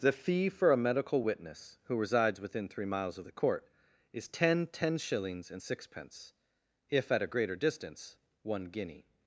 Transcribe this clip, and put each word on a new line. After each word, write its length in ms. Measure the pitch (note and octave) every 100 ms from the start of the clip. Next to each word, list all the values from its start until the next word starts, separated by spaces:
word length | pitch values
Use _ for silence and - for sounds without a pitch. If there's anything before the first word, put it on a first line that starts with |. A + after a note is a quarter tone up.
The 100 | C3
fee 380 | - - F3+ F#3+
for 220 | - F3
a 60 | B2+
medical 440 | A#2+ B2+ - C#3+
witness 580 | A2 G#2+ E2+ D2+ - -
who 140 | - A#2+
resides 420 | G#2 A#2+ A2 F#2+
within 300 | G2 A2+ G2
three 160 | - G2
miles 320 | G2 F#2+ F#2+
of 80 | F2+
the 80 |
court 340 | - C#3 F#2+ _ _ _ _ _
is 160 | A2+ -
ten 360 | - E3+ E3+ E3
ten 280 | - D#3+ D#3+
shillings 560 | - A#2+ F#2+ F2+ F2+
and 100 | F#2
sixpence; 760 | - - - - C2+ - - _ _ _ _ _ _
if 220 | C#3 -
at 140 | A#2
a 100 | F#2+
greater 220 | B2+ G#2 F2+
distance, 640 | D#3 - F2 D2+ - - _ _
one 220 | G#2+ G2+ F2+
guinea. 420 | G2+ F2+ D2+ _ _